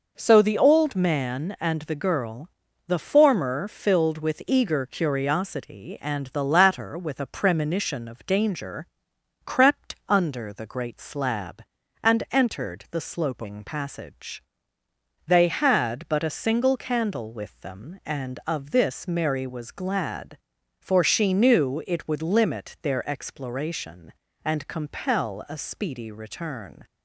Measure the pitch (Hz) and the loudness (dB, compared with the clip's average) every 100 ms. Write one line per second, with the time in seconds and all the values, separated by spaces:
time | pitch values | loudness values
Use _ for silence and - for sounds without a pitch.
0 | _ - - 220 208 214 262 320 311 190 | _ -6 6 8 8 6 6 6 4 2
1 | 180 151 127 131 165 - 170 160 151 147 | 2 2 0 -4 -6 -4 -2 -2 -4 -4
2 | 190 156 113 113 165 _ _ _ - 175 | 0 -2 -4 -10 -14 _ _ _ -4 -4
3 | - 285 302 226 131 135 196 - 208 185 | 4 8 8 6 0 -2 -6 -2 2 4
4 | 160 156 156 156 - 262 202 147 127 - | 4 0 -2 -2 0 2 2 0 -2 -2
5 | 160 139 139 160 196 143 - 107 113 - | 0 2 0 0 -2 -8 -10 -14 -12 -8
6 | 147 143 135 151 139 165 190 180 98 151 | -4 -4 -4 -2 2 6 6 4 -8 -6
7 | 170 139 135 - 190 165 151 185 - 131 | -8 -6 -8 0 2 2 0 -2 -4 -6
8 | 117 120 - 190 220 175 95 101 175 _ | -8 -14 -2 0 0 -2 -8 -10 -12 _
9 | _ _ _ _ - - 262 - _ - | _ _ _ _ -6 6 6 4 _ -20
10 | - 202 170 123 107 101 110 127 120 - | 0 2 2 -4 -8 -8 -8 -4 -6 -8
11 | - 147 131 110 90 - - _ _ _ | -10 -2 0 -2 -4 -12 -20 _ _ _
12 | 220 226 - 269 247 - 107 90 - 170 | 0 0 0 0 0 -2 -6 -8 -8 -8
13 | - - 151 123 104 104 101 151 143 - | -6 -4 -4 -4 -10 -10 -8 -6 -6 -10
14 | 82 _ - - _ _ _ _ _ _ | -16 _ -14 -14 _ _ _ _ _ _
15 | _ _ - 180 175 - 294 202 120 123 | _ _ 2 4 4 2 2 2 0 -4
16 | - 151 160 - 226 233 254 262 - 240 | -2 -2 -2 -2 -2 2 2 0 -2 -2
17 | 220 143 110 117 104 _ 101 95 123 196 | -2 -4 -8 -8 -10 _ -12 -12 -14 -14
18 | - 143 131 127 - 156 139 247 160 - | -6 -4 -4 -6 -4 -4 0 0 0 -2
19 | - 170 160 135 131 123 117 - 185 196 | -4 -2 0 -2 -4 -8 -12 -8 -4 -2
20 | 139 85 - - _ _ _ _ - 185 | -4 -6 -12 -20 _ _ _ _ 2 2
21 | 165 - 202 190 254 220 135 131 - 175 | 4 2 2 4 6 6 4 -2 -4 -4
22 | - 151 160 214 208 110 - - 147 131 | -2 -4 0 2 2 -2 -10 -6 -2 -2
23 | - 143 - - 127 123 156 165 - 87 | -2 -8 -10 -10 -6 -4 -4 -6 -10 -14
24 | 80 _ _ _ 156 156 - 165 151 - | -20 _ _ _ -4 -4 -4 -6 -6 -6
25 | 277 214 117 101 - 151 - - 185 120 | -2 0 -2 -6 -10 -12 -12 -8 -6 -6
26 | 113 107 110 - 165 127 95 58 - _ | -10 -12 -14 -10 -8 -8 -12 -18 -20 _